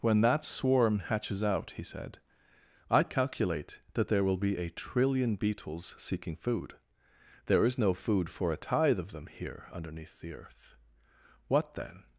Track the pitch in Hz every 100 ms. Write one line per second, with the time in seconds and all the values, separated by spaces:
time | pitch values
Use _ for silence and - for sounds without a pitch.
0 | 113 107 113 151 - - 131 131 113 104
1 | - 110 - 98 104 90 - - - -
2 | - - _ _ _ _ _ _ _ 123
3 | - - 131 - 95 80 - - - -
4 | 107 104 98 95 101 98 85 - - 123
5 | 135 131 123 101 104 104 - 82 - -
6 | - 92 - 80 - 113 71 - _ _
7 | _ _ - - - 95 113 123 104 90
8 | - 101 85 - 87 78 - 127 156 104
9 | 87 80 73 - 78 - - - 80 80
10 | 78 - 85 67 - - - - _ _
11 | _ _ - _ _ 143 - - - 92
12 | -